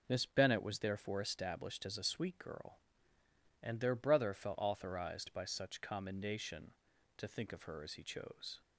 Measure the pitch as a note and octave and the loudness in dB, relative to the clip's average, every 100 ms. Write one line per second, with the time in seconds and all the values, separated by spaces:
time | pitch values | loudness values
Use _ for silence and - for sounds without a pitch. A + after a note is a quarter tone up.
0 | - B2+ - - C3+ G#2+ G2+ G#2+ G#2+ G#2 | 2 0 4 6 8 6 2 0 0 0
1 | - G2 G#2 - F#2 E2+ - - G2 G2+ | 0 0 0 -2 -2 -2 -6 -6 -6 -4
2 | - - F#3 - - - - - _ _ | -4 -2 -4 -4 -10 -10 -10 -16 _ _
3 | _ _ _ _ _ _ A2+ A2+ B2 A#2+ | _ _ _ _ _ _ -6 2 2 2
4 | C3+ D3+ A2 F#2+ G2+ - G#2 G2+ F#2 F2+ | 8 8 6 0 -4 2 2 2 -2 -2
5 | E2+ D#2+ - F#2 F#2 - F#2+ - - G2+ | -2 -4 -6 -6 -4 -6 -6 -8 -4 -4
6 | F#2+ F#2+ G#2 G#2+ - D#2+ - - _ _ | -2 -2 -2 -2 -4 -8 -10 -18 _ _
7 | _ - G#2 - G#2+ - - D#2+ D2+ - | _ -10 -6 -4 -4 -6 -6 -8 -8 -8
8 | D#2 - - - - - _ | -8 -8 -8 -10 -10 -10 _